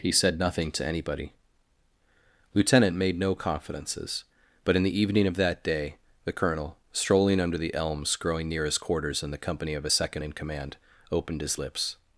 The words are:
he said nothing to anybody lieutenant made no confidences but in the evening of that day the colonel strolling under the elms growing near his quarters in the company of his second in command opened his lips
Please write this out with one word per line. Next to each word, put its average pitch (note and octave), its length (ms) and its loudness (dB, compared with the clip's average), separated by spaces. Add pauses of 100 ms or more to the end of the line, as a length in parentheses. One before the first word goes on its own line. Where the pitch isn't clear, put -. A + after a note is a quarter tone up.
he F#2 100 2
said E2+ 280 2
nothing F2 320 0
to - 160 -4
anybody D#2 440 -4 (1200)
lieutenant G2+ 420 6
made F#2 220 0
no F#2+ 160 0
confidences - 880 -6 (420)
but F2+ 100 4
in F#2 60 4
the F#2+ 180 2
evening G2+ 280 4
of F2+ 80 0
that F2+ 280 0
day D#2 320 -2 (300)
the F2 60 -2
colonel D#2+ 460 -2 (140)
strolling G2 480 4
under F2 180 0
the D#2+ 180 -2
elms D2+ 400 -2
growing D#2+ 340 -2
near D#2+ 160 -2
his D2 140 -2
quarters D2+ 420 -2
in D2 80 -6
the C#2+ 80 -6
company D#2 380 -4
of D2 80 -6
his D2 100 0
second D#2 320 0
in D2+ 140 -6
command D2 420 -8 (340)
opened E2 300 -2
his D2 180 -4
lips - 420 -6 (200)